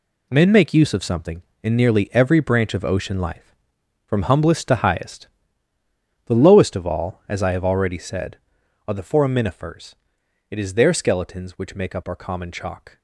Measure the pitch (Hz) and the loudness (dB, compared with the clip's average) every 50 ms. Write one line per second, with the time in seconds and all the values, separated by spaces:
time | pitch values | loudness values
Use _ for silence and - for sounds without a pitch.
0 | _ _ _ _ _ _ 120 139 175 190 214 214 170 - - 156 151 - - 95 | _ _ _ _ _ _ 2 4 4 6 6 4 4 4 4 2 4 4 0 -6
1 | - - 92 82 - 85 82 87 _ _ _ _ - 110 117 120 123 123 110 104 | -4 -4 -6 -6 -6 -10 -12 -12 _ _ _ _ -4 -2 0 2 2 4 4 2
2 | 101 - - 120 131 131 165 160 135 - 120 117 110 - - 98 - 69 92 98 | 0 2 2 2 4 4 2 2 2 2 0 0 0 -2 -4 -4 -2 -2 -2 -2
3 | - - 98 95 92 85 82 - _ _ _ _ _ _ _ _ _ _ _ _ | -2 -4 -4 -4 -4 -6 -8 -12 _ _ _ _ _ _ _ _ _ _ _ _
4 | _ _ 113 101 95 - 131 151 151 165 165 - - - 131 - - 98 85 - | _ _ -4 -2 0 0 0 2 2 2 0 0 0 -2 -2 0 2 -2 -2 -2
5 | - - - - - _ _ _ _ _ _ _ _ _ _ _ _ _ _ _ | -8 -14 -18 -20 -20 _ _ _ _ _ _ _ _ _ _ _ _ _ _ _
6 | _ _ _ _ _ - 120 113 135 180 202 208 151 - - 101 85 85 80 82 | _ _ _ _ _ -2 2 6 6 8 8 8 6 4 -2 -8 -6 -4 -6 -4
7 | 82 92 - _ _ - 104 95 98 92 90 92 90 92 95 95 95 92 90 85 | -6 -8 -10 _ _ -8 -4 -2 -2 -2 -2 -2 -2 -2 0 0 -2 -4 -6 -8
8 | - - - 92 - - - _ _ _ _ _ _ _ _ _ _ - 104 98 | -12 -10 -10 -10 -10 -10 -14 _ _ _ _ _ _ _ _ _ _ -10 -10 -10
9 | 92 - - 151 143 135 127 127 113 95 - _ - 82 82 - - - - _ | -8 -2 -2 0 0 0 0 -2 -2 -4 -6 _ -16 -16 -16 -18 -20 -20 -20 _
10 | _ _ _ _ _ _ _ _ _ _ 104 104 101 95 95 110 123 170 170 - | _ _ _ _ _ _ _ _ _ _ -8 -8 -8 -4 0 2 2 2 0 0
11 | - 120 98 90 87 - - 92 90 92 - - 95 - - 98 92 92 - 92 | -2 -2 -2 -2 -4 -8 -10 -14 -14 -14 -12 -12 -12 -12 -8 -10 -10 -8 -8 -10
12 | - - 87 _ - - 92 90 90 87 82 - - 90 85 - _ - _ _ | -10 -10 -12 _ -10 -10 -10 -8 -10 -12 -12 -12 -12 -12 -12 -14 _ -20 _ _